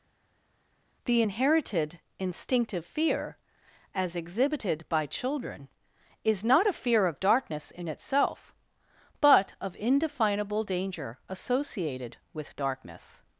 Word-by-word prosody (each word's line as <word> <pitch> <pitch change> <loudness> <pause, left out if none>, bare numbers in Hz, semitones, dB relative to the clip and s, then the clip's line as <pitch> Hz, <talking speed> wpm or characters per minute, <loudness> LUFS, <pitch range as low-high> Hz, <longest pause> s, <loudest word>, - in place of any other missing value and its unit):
The 240 -2 +4
inherited, 220 - +2 0.2
instinctive 190 0 -1
fear, 315 - -1 0.6
as 185 -2 -2
exhibited 185 - 0
by 155 -2 +2
children, 250 - -4 0.5
is 215 -3 +2
not 265 - +6
a 410 - +3
fear 230 - +3
of 165 -6 -1
darkness 190 - +1
in 175 -1 -8
itself, 270 - -1 0.7
but 285 -9 +7
of 190 -2 -5
indefinable 220 -5 +1
danger 180 - -4
associated 185 - -3
with 155 -2 -8
darkness. 130 -11 -6
200 Hz, 105 wpm, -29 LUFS, 165-250 Hz, 0.7 s, but